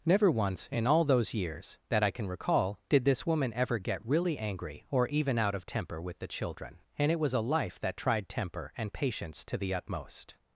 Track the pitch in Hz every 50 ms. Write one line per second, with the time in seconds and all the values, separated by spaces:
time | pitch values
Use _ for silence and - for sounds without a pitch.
0 | _ 160 180 208 214 185 135 113 104 98 95 - - - - 120 113 123 151 165
1 | 165 135 135 123 113 - - 110 92 82 76 78 - - - _ _ _ 120 107
2 | 104 101 - - 110 92 90 - - - 170 135 98 95 104 _ _ _ - 135
3 | 123 139 135 - - 165 160 156 139 120 - 117 127 - 123 104 92 - 98 87
4 | 104 113 135 165 180 180 151 - 107 107 98 87 87 78 73 73 - _ 143 127
5 | 123 - 143 151 147 139 123 117 110 101 98 95 - - - 110 90 - 87 80
6 | 87 90 85 _ 95 90 - - 110 87 - - - 62 - - _ _ _ -
7 | 147 147 170 160 156 135 123 117 110 120 151 160 117 90 - - - 95 - -
8 | - 131 117 110 101 _ - - 101 87 - 87 71 69 _ - 113 104 - -
9 | 147 131 - - - 80 78 - - - - 95 98 92 92 90 - - 95 78
10 | 71 - - - - - - _ _ _ _